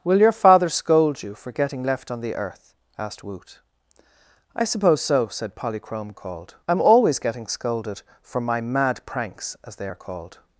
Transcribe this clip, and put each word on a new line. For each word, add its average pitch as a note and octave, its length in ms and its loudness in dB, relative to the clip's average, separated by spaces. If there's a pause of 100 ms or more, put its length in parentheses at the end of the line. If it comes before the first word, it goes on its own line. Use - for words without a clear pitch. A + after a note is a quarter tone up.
"Will F#3 160 4
your A3 120 8
father F#3 380 6
scold D#3 540 2
you G#2 120 -12
for - 160 -14
getting C#3 320 -4
left C3 280 -4
on A#2+ 100 -8
the A#2 140 -6
earth?" - 400 -10 (220)
asked G#2+ 260 -10
Woot. G2+ 360 -14 (960)
"I - 80 -2
suppose F#3+ 380 2
so," C3 260 0
said G2+ 280 -10
Polychrome A2 580 -8
called; F2+ 440 -14 (120)
"I'm F3+ 140 0
always G#3+ 380 4
getting A#2 280 -6
scolded A2+ 560 -6 (180)
for - 200 -6
my A#2 200 -2
mad B2+ 440 -2
pranks, - 580 -10
as A2+ 120 -16
they G2 120 -8
are F#2+ 100 -8
called. E2+ 440 -12 (200)